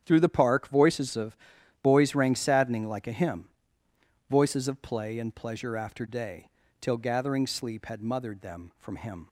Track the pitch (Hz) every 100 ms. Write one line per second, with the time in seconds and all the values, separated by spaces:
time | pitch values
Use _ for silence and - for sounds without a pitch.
0 | - 160 170 - 127 131 - 139 156 -
1 | 135 113 110 _ - _ _ _ 135 139
2 | 143 143 131 123 - 135 127 113 110 104
3 | - 110 170 87 82 _ _ _ _ _
4 | _ _ _ 139 143 139 131 135 - 113
5 | 107 113 113 - 117 110 123 113 107 -
6 | 113 120 110 85 - _ _ _ - 117
7 | 120 120 139 135 131 - 120 110 - 110
8 | 110 127 120 98 95 85 87 _ - 92
9 | 110 90 80